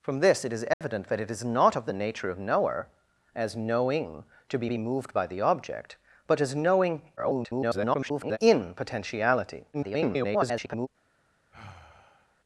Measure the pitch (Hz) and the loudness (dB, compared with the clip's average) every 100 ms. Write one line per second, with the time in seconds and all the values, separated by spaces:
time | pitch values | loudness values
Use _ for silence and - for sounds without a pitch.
0 | - 135 185 - 127 113 113 - 147 107 | -4 4 4 4 0 -4 -2 -2 -2 -6
1 | 92 104 107 110 120 117 202 151 110 98 | -2 -4 -2 -4 -2 4 4 4 -4 -4
2 | 104 - 98 90 101 165 165 64 - _ | -4 -4 -6 -4 0 0 0 -2 -8 _
3 | _ _ _ - 110 110 110 117 127 151 | _ _ _ -6 -4 -4 -2 0 2 0
4 | 98 76 - - _ 127 117 117 113 131 | -4 -10 -16 -20 _ -4 -2 -2 -2 -4
5 | 120 104 90 90 120 175 - 57 - - | -2 -2 -2 0 0 0 -4 -10 -12 -20
6 | _ - - 151 139 143 165 190 180 170 | _ -20 0 2 2 2 4 4 4 0
7 | - - 139 135 120 123 117 101 110 143 | -8 -4 0 0 -2 0 0 0 2 0
8 | 131 147 151 - 220 175 90 92 131 117 | 0 -4 -2 4 6 4 2 -6 -6 -4
9 | 95 113 113 127 92 71 - 147 101 110 | -4 0 2 2 0 -10 -8 -6 -2 0
10 | 135 135 123 208 135 117 - 117 127 _ | 0 0 0 0 0 -2 -4 -6 -6 _
11 | _ _ _ _ _ - 104 90 - - | _ _ _ _ _ -18 -18 -18 -20 -20
12 | _ _ _ _ | _ _ _ _